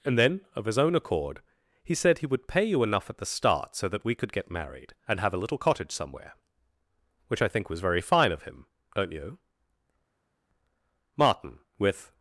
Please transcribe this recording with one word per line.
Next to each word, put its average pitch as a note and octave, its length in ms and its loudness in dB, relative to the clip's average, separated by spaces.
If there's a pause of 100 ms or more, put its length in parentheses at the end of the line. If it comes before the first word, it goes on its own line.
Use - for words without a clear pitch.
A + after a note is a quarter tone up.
And B2+ 140 0
then, C#3+ 240 2 (140)
of G#2 100 -6
his A2 120 0
own D#3 180 2
accord, D#2 460 -2 (420)
he E3+ 120 -2
said E3+ 240 4
he D#3 80 -6
would C3 200 -2
pay F#3+ 180 2
you F3+ 180 2
enough G#2 260 0
at - 80 -12
the G2 80 -8
start - 500 0
so - 120 -4
that G2 180 -4
we A#2 100 0
could - 180 -6
get - 180 -6
married C#2 420 -8 (140)
and G2+ 120 0
have G2 140 0
a F2+ 60 -2
little A2+ 180 -4
cottage C3+ 340 0
somewhere. C2+ 420 -10 (920)
Which - 140 -2
I A#2 60 4
think G2+ 220 -4
was E2 100 -6
very F2+ 220 2
fine D#3 300 4
of D#2 120 -6
him, - 220 -18 (300)
don't F#2+ 160 0
you?" D#2 280 -12 (1800)
Martin, A#2+ 420 2 (200)
with - 420 -2